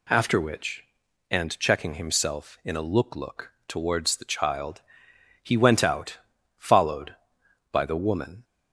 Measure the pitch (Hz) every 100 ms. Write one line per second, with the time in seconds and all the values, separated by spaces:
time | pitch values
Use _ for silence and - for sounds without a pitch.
0 | - 117 - 104 78 76 - - _ _
1 | _ _ _ 92 80 - - 104 87 78
2 | 82 - 82 73 - - - 82 80 107
3 | - 73 67 - - _ - 85 85 85
4 | 82 - - - 76 69 71 - _ -
5 | - _ _ _ - 120 123 110 92 71
6 | - - _ _ _ _ - 104 80 73
7 | - - _ _ _ _ _ 69 71 80
8 | 101 92 67 95 _ _ _